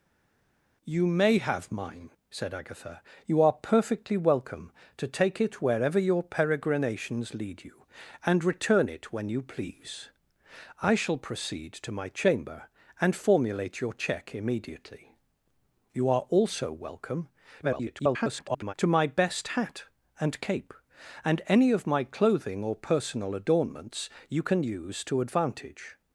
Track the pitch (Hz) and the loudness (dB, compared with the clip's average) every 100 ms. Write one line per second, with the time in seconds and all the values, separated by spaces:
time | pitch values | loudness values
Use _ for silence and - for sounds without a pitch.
0 | _ _ _ _ _ _ _ _ - 165 | _ _ _ _ _ _ _ _ -4 0
1 | 175 170 202 220 156 92 - 101 90 87 | 2 4 6 4 2 -4 -4 -8 -8 -12
2 | 87 _ _ - 98 92 80 - - 85 | -20 _ _ -8 -6 -6 -12 -14 -14 -16
3 | - - - 156 156 - - 226 - 226 | -20 -16 0 6 6 4 4 4 4 -4
4 | - 202 165 139 - 82 85 _ - - | -2 2 4 4 0 -12 -12 _ -20 -8
5 | 135 - 190 185 220 - 135 113 131 190 | -8 2 0 2 -2 0 2 2 2 2
6 | 190 175 175 - 156 151 156 147 135 107 | 2 0 0 0 0 0 0 0 0 -4
7 | - 117 113 113 104 87 - - _ - | -6 -6 -6 -8 -8 -10 -16 -20 _ -20
8 | - - - 180 170 170 - 214 117 80 | -20 -4 2 2 2 -2 4 4 4 -4
9 | - 110 104 120 131 - 92 - - - | -8 -6 -4 -4 -6 -8 -8 -10 -16 -16
10 | - _ _ _ _ - - - 175 220 | -18 _ _ _ _ -20 -20 -2 2 2
11 | - 156 - 110 - 87 80 - - 101 | 2 -4 -4 -8 -6 -8 -10 -12 -10 -8
12 | 95 - 196 123 - 80 - _ _ - | -8 2 2 2 -2 -14 -18 _ _ -2
13 | 180 180 - 185 113 98 98 - 120 - | 0 2 4 4 4 -2 -4 -4 -6 -4
14 | - 85 - 107 110 120 - 78 - - | -4 -4 -6 -6 -2 -4 -6 -16 -18 -20
15 | - _ _ _ _ _ _ _ _ 127 | -20 _ _ _ _ _ _ _ _ -2
16 | 131 127 - 175 220 - 107 78 80 87 | 2 2 4 2 2 -2 -6 -6 -10 -12
17 | - 143 160 _ - - 147 127 113 - | -6 -6 -6 _ -20 -6 -2 -2 -4 0
18 | 143 127 135 - - - 104 98 180 165 | 0 0 -2 -4 -6 -6 -6 -2 2 4
19 | 156 156 180 - - - 214 - - _ | 2 2 0 -2 -4 -4 -4 -8 -20 _
20 | _ - 156 - - 160 - - _ - | _ -4 -4 -2 -4 -4 -6 -20 _ -20
21 | - - 160 165 - 208 254 214 - 143 | -20 -6 -2 -2 4 6 6 4 2 0
22 | 127 - 220 180 - 95 107 107 - 160 | -2 2 2 2 -2 -6 -4 -6 0 0
23 | - 123 98 98 101 165 135 71 95 - | 0 -6 -4 -4 2 2 2 -6 -14 -12
24 | - - - 151 - 185 135 98 85 95 | -12 -16 -8 -8 -2 -2 0 -4 -8 -10
25 | - 131 123 175 156 - - - - - | -2 -2 0 0 -2 -4 -16 -16 -18 -20
26 | _ | _